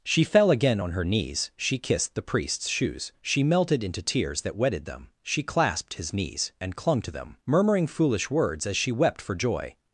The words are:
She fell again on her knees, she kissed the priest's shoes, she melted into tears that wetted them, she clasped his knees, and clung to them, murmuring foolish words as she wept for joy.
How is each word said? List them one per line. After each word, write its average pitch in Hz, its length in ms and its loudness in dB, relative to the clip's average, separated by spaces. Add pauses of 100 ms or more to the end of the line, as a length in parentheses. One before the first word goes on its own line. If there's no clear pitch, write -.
She - 200 2
fell 208 260 6
again 120 300 4
on 90 140 -2
her 87 120 0
knees, 82 540 0
she - 200 -2
kissed - 360 -2
the 107 80 -4
priest's - 480 -4
shoes, - 500 -4
she 139 240 0
melted 160 400 2
into 92 180 -6
tears 76 400 -2
that - 140 -6
wetted 101 300 0
them, 64 240 -12 (120)
she - 200 -4
clasped - 520 -2
his 82 200 -8
knees, 92 440 -4
and 92 160 -6
clung 147 280 0
to - 100 -8
them, 65 240 -12 (100)
murmuring 185 420 4
foolish 139 420 0
words 107 360 0
as 98 120 -2
she - 140 0
wept 123 280 2
for 101 160 -6
joy. 85 400 -2 (180)